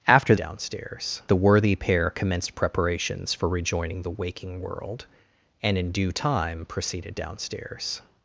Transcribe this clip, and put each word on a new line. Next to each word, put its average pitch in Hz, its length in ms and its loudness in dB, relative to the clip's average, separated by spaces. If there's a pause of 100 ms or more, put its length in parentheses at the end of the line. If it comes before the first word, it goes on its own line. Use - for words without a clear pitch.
After 120 280 8
downstairs, - 880 -8
the 101 100 6
worthy 101 400 6
pair 85 340 2
commenced 90 460 -2
preparations 87 800 -2
for - 160 0
rejoining 87 540 -2
the 87 80 -6
waking 90 500 -8
world, 98 460 -10 (560)
and 104 140 2
in 87 140 -2
due 95 200 0
time 82 540 -2
proceeded - 500 -8
downstairs. - 880 -10 (240)